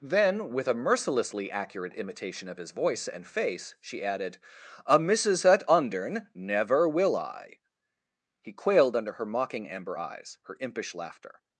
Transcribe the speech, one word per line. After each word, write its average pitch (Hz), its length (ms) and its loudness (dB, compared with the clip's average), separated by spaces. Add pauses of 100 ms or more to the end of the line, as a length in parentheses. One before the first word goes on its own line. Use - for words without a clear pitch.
Then, 190 480 2
with 127 160 -2
a 127 80 2
mercilessly 123 760 0
accurate 95 440 -6
imitation 95 540 -8
of 90 80 -10
his 85 160 -12
voice 131 340 -2
and 90 200 -10
face, 139 560 -6
she 95 200 -10
added: 98 360 -4 (480)
'A 151 120 6
missus 190 460 2
at 196 240 6
Undern! 135 680 2
Never 104 540 2
will 156 280 2
I!' - 440 -6 (840)
He 107 120 -14
quailed 135 440 4
under 107 180 -2
her 113 120 -6
mocking 113 420 -4
amber 90 300 -8
eyes, - 460 -10
her - 180 -14
impish 120 340 -8
laughter. - 460 -12 (200)